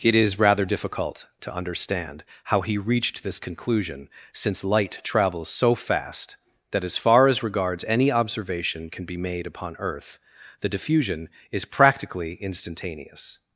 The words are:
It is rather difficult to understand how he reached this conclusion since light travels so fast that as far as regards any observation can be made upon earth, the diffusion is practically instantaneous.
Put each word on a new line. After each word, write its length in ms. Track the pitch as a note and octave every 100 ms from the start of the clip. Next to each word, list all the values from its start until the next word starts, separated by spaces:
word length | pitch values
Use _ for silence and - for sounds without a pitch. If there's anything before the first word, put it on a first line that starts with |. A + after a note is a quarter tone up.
It 140 | A#2+
is 240 | A2 G#2+ G2
rather 260 | G#2 G2+
difficult 600 | F#2+ G2+ G2 - D#2+ - - _
to 120 | -
understand 680 | F2+ F2+ F2 - F#2 D#2+ D2 - -
how 160 | - G#2
he 160 | F#2+ G#2
reached 420 | G2 A#2+ A#2+ -
this 160 | G2 -
conclusion 720 | - E2+ - A2+ F2 C#2 C#2 - -
since 300 | - A2 F#2+
light 360 | G2 G#2+ G2 -
travels 440 | - A#2 G2 F2 D#2+
so 280 | - A#2+
fast 640 | A#2+ - F2 C2+ - - - _ _ _
that 120 | G2+
as 140 | F2+ -
far 300 | A#2 A#2+ C3+
as 160 | B2+
regards 420 | A2 G2+ F#2 F2+ -
any 240 | A2+ C3+
observation 800 | A#2+ A2 - F#2+ F2 E2+ E2 D#2+
can 160 | -
be 100 | F2
made 300 | F2 F2+ F2+
upon 300 | E2+ - F2 -
earth, 400 | G2 D2 - - _ - - -
the 80 | G2+
diffusion 600 | F#2 - D#3 A2 D#2+ E2 - _
is 140 | G#2
practically 680 | - - C#3 - G2+ F2+ E2 F2+
instantaneous. 960 | G2 F#2 - E2 F2+ D#2 - - - - _